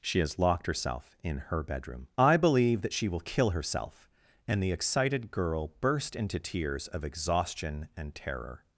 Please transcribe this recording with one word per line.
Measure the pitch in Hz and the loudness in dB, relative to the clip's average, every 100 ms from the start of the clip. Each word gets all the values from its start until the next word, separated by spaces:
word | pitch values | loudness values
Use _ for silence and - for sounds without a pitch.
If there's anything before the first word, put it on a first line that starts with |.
She | - 95 | 0 2
has | 76 - | 2 4
locked | 90 85 - | 4 4 0
herself | - 67 62 - _ | -2 -4 -6 -10 _
in | 87 69 | -4 -4
her | - 82 | -2 -4
bedroom. | 71 67 - 62 67 - | -2 -6 -6 -12 -8 4
I | 131 165 | 6 6
believe | 165 131 120 117 | 6 6 4 2
that | - | -2
she | - 104 | -2 -2
will | 85 | -2
kill | - - 113 | -2 2 2
herself!" | 85 69 - 55 - _ _ _ _ - | 2 -2 -4 -6 -12 _ _ _ _ -2
and | 104 | 2
the | 95 | 2
excited | 87 - 139 135 139 110 | 0 0 2 2 0 -4
girl | - 85 80 78 _ | -2 0 0 -2 _
burst | 127 147 - - | 0 0 -4 -4
into | 101 87 | -4 -4
tears | - 92 73 69 - | -4 -2 -2 -4 -6
of | 82 | -6
exhaustion | 73 78 82 85 87 - 82 76 78 - | -6 -6 0 0 0 -6 -6 -6 -8 -8
and | 76 | -10
terror. | - - 64 60 62 _ | -8 -8 -8 -10 -14 _